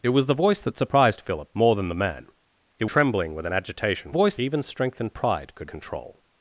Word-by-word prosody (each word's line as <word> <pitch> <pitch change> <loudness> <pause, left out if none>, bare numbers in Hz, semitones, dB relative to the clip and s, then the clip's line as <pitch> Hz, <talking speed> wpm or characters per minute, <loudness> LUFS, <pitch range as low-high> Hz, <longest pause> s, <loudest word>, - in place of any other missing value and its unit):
It 120 - +2
was 135 +2 +4
the 145 - +3
voice 200 +7 +3
that - - -5
surprised 135 -7 +4
Philip - - -7
more 115 +2 +5
than 95 -3 -4
the 85 - -5
man. 90 -8 -3 0.5
It 110 - 0
trembling 110 - +2
with 80 +2 -8
an 85 - -3
agitation 95 - -3
voice 200 +4 +3
even 135 +4 -1
strength 130 -1 -4
and 115 -2 -5
pride - - -3
could - - -14
control. - - -12
115 Hz, 215 wpm, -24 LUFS, 95-140 Hz, 0.5 s, more